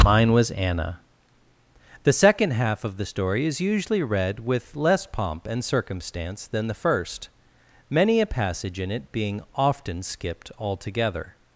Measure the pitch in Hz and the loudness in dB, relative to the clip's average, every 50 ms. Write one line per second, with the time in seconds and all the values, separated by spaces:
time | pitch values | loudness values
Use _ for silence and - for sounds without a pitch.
0 | - 101 104 110 117 113 113 120 117 - - 98 95 92 87 85 80 82 85 - | 6 6 6 6 6 6 6 4 4 2 -2 -2 -2 0 0 -2 -2 -4 -8 -10
1 | _ _ _ _ _ _ _ _ _ _ _ _ _ _ _ _ _ - - - | _ _ _ _ _ _ _ _ _ _ _ _ _ _ _ _ _ -20 -20 0
2 | _ 143 135 - - 202 208 - 226 170 123 113 123 110 107 - - 110 95 95 | _ 2 4 8 6 6 6 6 0 0 2 0 0 0 0 -2 -4 -6 -4 -4
3 | 101 - - - 95 92 98 117 147 160 139 - 180 196 214 208 180 - 220 196 | -6 -6 -2 -2 0 0 0 0 0 -2 -2 -2 -2 0 0 -2 0 -2 -2 -2
4 | 156 110 104 98 92 92 101 113 113 120 127 120 - - - 147 147 165 190 185 | 0 0 0 0 0 0 -2 -4 -2 -2 -2 -2 -2 -6 -8 0 2 2 2 2
5 | - - - - 101 85 78 82 _ 110 113 123 120 - - 127 - - 98 90 | 0 -6 -4 -4 -2 -2 -4 -6 _ -6 -6 -4 -2 0 0 0 0 -2 -8 -8
6 | - - - 123 82 87 98 - - - - 110 110 113 107 - - 170 143 98 | -8 -8 -8 -8 -6 -6 -8 -10 -10 -6 -4 -4 -2 -2 -6 -2 0 0 0 0
7 | 82 - - - - - _ _ _ _ _ _ _ _ _ - _ _ 135 156 | -2 -6 -10 -14 -14 -18 _ _ _ _ _ _ _ _ _ -20 _ _ 2 2
8 | 190 220 226 226 220 214 - 127 104 92 85 - - 98 90 95 92 92 104 120 | 4 4 4 2 2 0 0 -2 -2 -2 -2 -4 -6 -6 -4 -4 -4 -4 -4 -6
9 | - - - 117 107 101 101 104 - _ - - 135 143 135 - - - 87 87 | -8 -6 -4 -4 -4 -2 -4 -6 -10 _ -2 0 2 2 0 -2 -6 -8 -6 -6
10 | 95 - - _ - 87 82 - - - - - 107 101 98 95 - 110 95 117 | -6 -8 -10 _ -8 -8 -8 -8 -14 -20 -14 -8 -4 -4 -4 -4 -6 -6 -4 -2
11 | 117 110 87 82 80 - - _ _ _ _ | -2 -2 -2 -6 -10 -10 -16 _ _ _ _